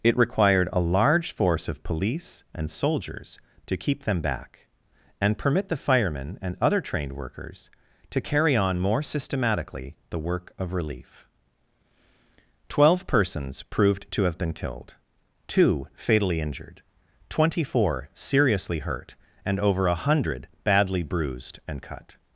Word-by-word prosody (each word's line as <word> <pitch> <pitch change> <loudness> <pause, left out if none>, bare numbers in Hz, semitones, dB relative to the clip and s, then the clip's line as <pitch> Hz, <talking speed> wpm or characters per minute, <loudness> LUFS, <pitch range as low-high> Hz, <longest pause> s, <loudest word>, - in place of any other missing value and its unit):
It 115 +1 +5
required 100 -6 +4
a - - +2
large 110 - +3
force 85 -3 +1
of - - -6
police 110 - -3
and 80 -1 -4
soldiers 80 0 -2 0.3
to 95 - -1
keep 140 +9 -2
them 100 -5 +1
back - - -5 0.5
and 100 +1 +2
permit 185 +8 +1
the 165 - -1
firemen 95 - 0
and 90 -2 -4
other - - +3
trained 70 -2 -4
workers 70 -2 -11 0.4
to - - -1
carry 150 -1 +3
on 95 -4 +2
more 100 +9 +1
systematically 115 - -1
the 85 - -4
work 90 +3 -5
of 95 -1 -5
relief. 80 -5 -7 1.4
Twelve 165 +6 +5
persons 75 -8 0
proved 100 -1 +1
to 100 - +1
have 90 -2 0
been 85 -3 -3
killed, - - -9 0.5
two 65 - +3
fatally 95 -7 +2
injured, 75 -4 -8 0.5
twenty 160 +1 +2
four 85 - 0
seriously 110 - +3
hurt - - -7 0.3
and 100 0 0
over 95 -2 +2
a 85 - +3
hundred 145 - 0 0.2
badly 100 -3 +3
bruised 70 -6 -4
and 70 -3 -7
cut. - - -14
95 Hz, 140 wpm, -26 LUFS, 80-120 Hz, 1.4 s, It